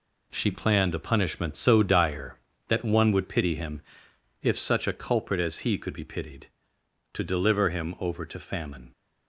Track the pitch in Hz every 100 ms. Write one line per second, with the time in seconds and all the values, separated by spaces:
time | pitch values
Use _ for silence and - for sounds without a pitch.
0 | _ _ _ - 104 92 110 101 92 82
1 | - 110 90 - 82 - - 110 98 92
2 | 80 73 65 - _ _ _ 110 113 110
3 | 110 98 92 - 90 73 80 76 _ -
4 | _ _ _ _ 117 104 - 117 - -
5 | - 120 - 90 85 - 120 98 - 82
6 | 78 - 73 67 - _ _ _ _ _
7 | _ - 92 90 101 101 92 87 82 87
8 | 90 85 78 90 - 92 76 69 62 _
9 | _ _